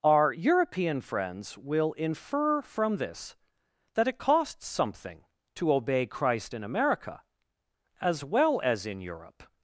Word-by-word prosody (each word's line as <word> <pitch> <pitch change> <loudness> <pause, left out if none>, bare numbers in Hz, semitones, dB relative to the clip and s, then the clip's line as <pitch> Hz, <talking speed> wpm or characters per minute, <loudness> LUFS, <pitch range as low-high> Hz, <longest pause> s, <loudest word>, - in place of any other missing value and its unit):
Our 150 0 +7
European 185 - +2
friends 95 -2 -6
will 155 +2 0
infer 285 - -1
from 220 -3 -1
this - - -7 0.6
that 225 +1 +3
it 260 - -2
costs 305 +3 +2
something - - -4 0.3
to 165 -4 +2
obey 130 -1 +2
Christ 120 -5 -2
in 110 -3 -7
America, - - -1 0.8
as 170 -5 0
well 275 - +4
as 115 -5 0
in 100 -3 -7
Europe. 85 -2 -13
155 Hz, 130 wpm, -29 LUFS, -, 0.8 s, Our